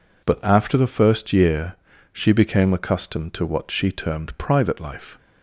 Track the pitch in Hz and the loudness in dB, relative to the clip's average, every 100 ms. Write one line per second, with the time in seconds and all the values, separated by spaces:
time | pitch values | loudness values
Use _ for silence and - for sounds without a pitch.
0 | _ _ - 87 101 101 - 135 127 - | _ _ -4 -2 2 2 2 0 0 4
1 | 107 113 - 98 87 78 85 - _ _ | 2 2 0 4 4 2 -6 -12 _ _
2 | _ - - 104 104 104 95 90 - 90 | _ -2 2 4 4 2 2 0 -2 -4
3 | - 78 80 - 82 78 - - 98 - | -4 -8 -8 -6 -4 -4 -6 -4 -4 -4
4 | - 78 78 - - 143 98 - 78 - | -6 -6 -8 -12 -2 0 0 -4 -8 -14
5 | - - _ _ | -18 -20 _ _